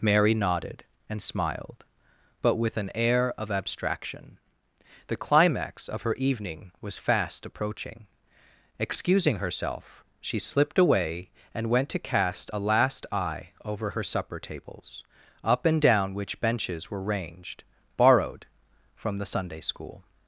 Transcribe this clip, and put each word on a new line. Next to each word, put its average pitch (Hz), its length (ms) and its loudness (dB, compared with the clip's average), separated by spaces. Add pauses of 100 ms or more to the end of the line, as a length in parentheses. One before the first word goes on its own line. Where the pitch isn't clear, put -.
Mary 104 320 4
nodded 92 500 0 (240)
and 107 140 -4
smiled; - 640 -4 (560)
but 120 140 4
with 113 200 -2
an 101 200 -4
air 123 420 0
of 107 140 -6
abstraction. - 880 -6 (680)
The 117 120 -4
climax 147 720 2
of 107 140 -6
her 117 140 0
evening 107 560 -4 (100)
was 101 160 -6
fast 104 480 -2
approaching. - 640 -8 (720)
Excusing 160 580 4
herself, - 680 -4 (160)
she - 200 -4
slipped - 400 2
away 92 500 2 (240)
and 113 160 -2
went 127 200 2
to - 100 -2
cast 95 540 0
a 104 80 -4
last 110 500 2
eye 85 380 -4 (160)
over 107 260 -4
her 110 120 -4
supper 92 360 -4
tables, - 640 -12 (400)
up 113 220 2
and 160 160 4
down 104 320 4
which 101 260 -6
benches 113 500 -2
were 98 140 -6
ranged, 90 600 -6 (320)
borrowed 107 500 6 (480)
from 101 220 -4
the 98 80 -4
Sunday 85 360 -2
School. - 440 -10 (220)